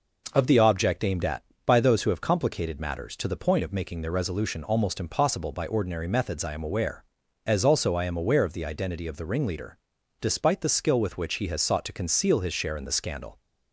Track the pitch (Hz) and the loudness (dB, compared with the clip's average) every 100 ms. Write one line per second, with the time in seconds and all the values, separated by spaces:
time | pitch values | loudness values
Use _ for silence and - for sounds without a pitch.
0 | _ _ - 143 127 123 110 98 104 85 | _ _ 0 2 6 8 8 6 2 2
1 | 98 92 85 62 _ _ - 120 127 110 | 0 0 0 -4 _ _ 4 6 6 4
2 | 113 87 - 170 131 - 82 73 76 65 | 2 0 0 0 0 -2 -6 -4 -6 -6
3 | 55 - 95 85 - 175 82 98 87 85 | -8 -6 -4 0 2 0 0 -4 -4 -4
4 | 80 90 87 92 107 87 - 113 101 - | -2 -2 -2 -2 -2 -4 0 0 0 -2
5 | 85 - 143 - 78 71 82 110 90 82 | -4 0 0 0 -6 -4 -4 -2 -2 -4
6 | 85 117 - 80 78 76 78 104 92 - | 0 0 -2 -4 -6 -6 -4 -2 -2 -6
7 | _ _ _ _ - 104 127 156 104 87 | _ _ _ _ -2 2 4 4 2 0
8 | 90 85 90 143 90 87 78 78 95 82 | -2 -2 0 2 0 -2 -6 -4 -4 -4
9 | 82 78 80 123 120 76 60 - _ _ | -6 -6 -4 -2 -2 -4 -10 -16 _ _
10 | _ _ 113 - 151 190 151 - - 127 | _ _ -4 2 0 0 -2 0 2 2
11 | 101 - 82 - 90 80 - 92 - - | 0 -2 -6 -4 -4 -2 0 0 -2 -6
12 | 87 - 202 135 90 - 80 78 65 - | -2 0 2 0 0 -4 -4 -6 -4 -4
13 | - 71 58 - _ _ _ | -4 -8 -12 -16 _ _ _